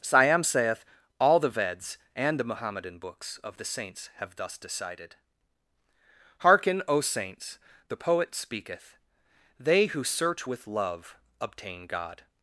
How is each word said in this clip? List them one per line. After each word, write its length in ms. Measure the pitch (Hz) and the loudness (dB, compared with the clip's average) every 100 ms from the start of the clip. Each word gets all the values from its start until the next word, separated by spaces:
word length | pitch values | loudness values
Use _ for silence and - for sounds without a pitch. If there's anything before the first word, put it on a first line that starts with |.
Siam 420 | - 139 135 170 | 6 6 8 6
saith, 400 | 160 131 113 113 - _ _ _ | 4 2 2 -2 -8 _ _ _
all 200 | 135 170 | 6 6
the 120 | 143 | 4
Veds 460 | 110 95 90 - - _ | 0 -4 -4 -12 -14 _
and 240 | - 139 151 | -4 -2 0
the 40 | |
Muhammadan 540 | 120 107 113 98 90 87 | -4 -4 -4 -6 -10 -12
books 400 | 90 - - - | -14 -12 -14 -12
of 140 | 107 - | -14 -10
the 80 | |
saints 440 | 107 - 101 92 - | -8 -8 -10 -12 -18
have 200 | - 98 | -10 -10
thus 220 | 92 92 - | -8 -10 -10
decided. 580 | 92 - 92 87 85 - _ _ _ _ _ _ _ _ _ _ _ _ | -10 -8 -8 -10 -16 -20 _ _ _ _ _ _ _ _ _ _ _ _
Hearken, 420 | 175 196 - 190 - | 6 6 4 -2 0
O 140 | 147 | 0
saints, 580 | 143 120 95 95 - - _ - _ | 0 -4 -8 -12 -16 -16 _ -20 _
the 100 | - | -6
poet 360 | - 170 170 | 0 0 0
speaketh, 640 | - - 110 98 90 - _ _ _ _ _ _ _ | -6 -8 -10 -10 -16 -16 _ _ _ _ _ _ _
they 260 | 131 185 | 2 4
who 180 | 208 156 | 4 0
search 440 | 127 - 170 170 | -2 0 0 -2
with 220 | 127 120 110 | -6 -8 -4
love 500 | 107 95 87 85 - _ _ | -2 -2 -4 -12 -20 _ _
obtain 440 | 113 - 101 87 | -10 -10 -14 -14
God. 380 | 90 90 85 85 _ _ | -8 -8 -8 -14 _ _